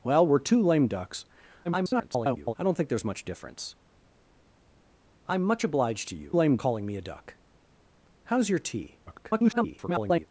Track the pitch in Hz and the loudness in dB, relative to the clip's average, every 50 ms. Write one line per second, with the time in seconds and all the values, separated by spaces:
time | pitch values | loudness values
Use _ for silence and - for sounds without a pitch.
0 | _ 123 139 160 180 160 143 135 - - 233 247 208 170 165 156 139 110 101 95 | _ 2 4 4 6 6 4 2 4 4 4 4 6 4 4 4 4 2 0 -6
1 | 90 - - - - _ _ - - - - - _ 180 170 185 185 - 254 240 | -8 -10 -14 -16 -18 _ _ -20 -20 -20 -20 -12 _ -4 -2 -2 -2 0 -2 -2
2 | - - - 123 113 117 120 - - 117 113 - - 190 175 - 160 135 123 107 | -2 -2 -4 -2 0 0 -2 -2 -4 -6 -6 -2 -2 -2 0 0 -2 -2 -2 -2
3 | - 110 95 - - - 87 - - 60 62 - - - - _ _ _ _ _ | -2 -4 -6 -6 -8 -10 -10 -10 -12 -16 -14 -14 -14 -14 -16 _ _ _ _ _
4 | _ _ _ _ _ _ _ _ _ _ _ _ _ _ _ _ _ _ _ _ | _ _ _ _ _ _ _ _ _ _ _ _ _ _ _ _ _ _ _ _
5 | _ _ _ _ _ - 185 185 180 196 226 226 - 185 143 139 123 117 113 - | _ _ _ _ _ -4 -2 0 0 0 0 0 -2 -2 0 0 0 0 -2 -6
6 | - - 92 80 73 71 - 170 160 151 135 110 - 131 117 110 101 101 101 98 | -8 -10 -10 -12 -8 -2 2 2 4 4 4 2 2 -2 -2 -2 -6 -6 -8 -8
7 | 87 92 80 - _ - - _ _ _ _ _ _ _ _ _ _ _ _ _ | -10 -12 -14 -14 _ -20 -20 _ _ _ _ _ _ _ _ _ _ _ _ _
8 | _ _ _ _ _ - 233 262 233 190 196 160 - - - 104 - - _ _ | _ _ _ _ _ -2 0 0 2 2 0 -2 -2 -4 -8 -8 -8 -10 _ _
9 | _ - - - _ - 220 220 233 220 - 240 226 165 - - - 180 175 170 | _ -20 -20 -20 _ -4 0 4 4 4 4 2 -2 -2 -4 -8 -4 -4 -2 -2
10 | 107 - 175 165 156 _ | 2 2 0 0 2 _